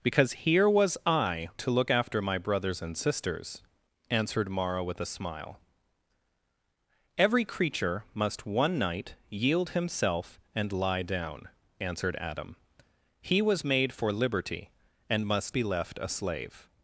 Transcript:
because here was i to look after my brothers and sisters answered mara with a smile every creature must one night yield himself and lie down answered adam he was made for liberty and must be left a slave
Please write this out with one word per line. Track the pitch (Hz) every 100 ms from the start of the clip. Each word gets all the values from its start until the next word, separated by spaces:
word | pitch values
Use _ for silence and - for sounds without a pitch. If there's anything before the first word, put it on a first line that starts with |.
because | 127 - 131
here | - - 170 208
was | 202 196 -
i | - 160 104 82 82 -
to | -
look | 123 123
after | 123 - 110
my | 98 92
brothers | 92 98 95 90
and | 82 82
sisters | - - 92 82 - - _ _ _ _ _
answered | 117 107 113 98
mara | 95 90 92
with | 90 87
a | 87
smile | - 92 78 - - _ _ _ _ _ _ _ _ _ _ _ _ _ _ _ -
every | 202 240
creature | 226 - 170 - 92 92 -
must | 107 107 - 107
one | 104 151 175
night | 92 87 - - _
yield | 104 127 170 180
himself | 175 175 - 101 85 - - _ 113
and | 104
lie | 95 95 92
down | 90 92 80 76 - _ _ _
answered | 92 87 92 82
adam | 82 76 - - _ _ _ _ _ _
he | - 185
was | 214 185
made | 143 131 131
for | - 110
liberty | 104 127 104 - 85 - _ _ _ _
and | 110 104
must | 104 -
be | 131
left | 110 87 82 -
a | -
slave | - 95 76 - - - _